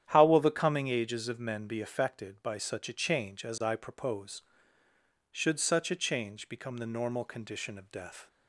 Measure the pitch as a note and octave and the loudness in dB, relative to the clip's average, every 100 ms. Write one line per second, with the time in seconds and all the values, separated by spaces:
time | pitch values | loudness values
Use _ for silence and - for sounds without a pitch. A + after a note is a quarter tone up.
0 | - D#3 D#3 D#3+ D3+ D3+ D#3+ D3 C3+ B2 | 6 8 10 10 6 4 2 2 0 0
1 | A#2 A#2+ A2+ A#2 A#2 G#2+ G#2+ A2 G#2 - | 0 -2 -4 -4 -4 -4 -4 -6 -4 -2
2 | C3 - F#2+ G2 A#2+ G#2+ - A2 - - | -2 -2 -14 -8 -6 -6 -6 -6 -8 -6
3 | - D#3 G2 G2 A#2 A2+ A2 A2 - - | 0 0 -2 -10 -8 -2 -2 -2 -6 -6
4 | C3+ G2+ G2+ - _ _ _ _ _ _ | -4 -4 -8 -16 _ _ _ _ _ _
5 | _ _ _ - D#3+ D3+ - E3 - F3+ | _ _ _ -2 0 2 2 2 0 -4
6 | - C#3 G#2 G#2+ - A#2+ C3+ A#2+ A2+ A2+ | 0 -2 -4 -10 -12 -10 -8 -6 -6 -4
7 | A#2+ A#2+ A#2+ B2 G#2+ G#2 - G2+ F#2+ G2+ | -2 -4 -6 -10 -10 -8 -8 -12 -12 -12
8 | F2+ - - _ | -12 -16 -20 _